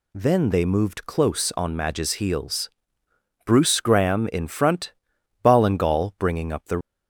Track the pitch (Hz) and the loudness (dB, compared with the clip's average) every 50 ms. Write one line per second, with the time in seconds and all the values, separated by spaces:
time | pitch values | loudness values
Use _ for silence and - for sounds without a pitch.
0 | _ _ _ 98 95 139 180 190 156 110 87 87 87 90 95 104 107 98 - - | _ _ _ -4 -2 0 0 2 0 2 2 0 0 2 0 0 0 -2 -4 -10
1 | - - - - 147 113 80 - - - - - 87 85 80 80 80 78 73 85 | -16 -6 -2 0 0 0 0 -2 -6 -6 -4 -6 -6 -4 -4 -4 -4 -4 -4 -4
2 | 80 - - - 104 95 85 73 69 - - - - - _ _ _ _ _ _ | -6 -6 -4 -4 -4 -4 -4 -4 -6 -8 -8 -8 -8 -10 _ _ _ _ _ _
3 | _ _ _ _ _ _ _ _ _ - 113 127 165 - - - _ 117 113 101 | _ _ _ _ _ _ _ _ _ 4 4 4 4 2 0 -2 _ 2 4 4
4 | 95 92 95 107 113 - - 90 82 80 - - 143 151 175 175 - - _ _ | 4 2 0 -2 -2 -4 -4 -6 -6 -6 -4 -2 0 0 0 -2 -8 -16 _ _
5 | _ _ _ _ _ _ _ _ - 120 123 120 107 101 98 85 92 80 78 78 | _ _ _ _ _ _ _ _ 4 6 6 6 6 4 2 0 0 0 0 0
6 | 87 104 _ _ 95 90 82 82 82 82 78 76 _ - 87 87 - _ _ _ | -2 -4 _ _ -2 -2 -2 -2 -6 -6 -8 -8 _ -6 -6 -6 -6 _ _ _
7 | _ | _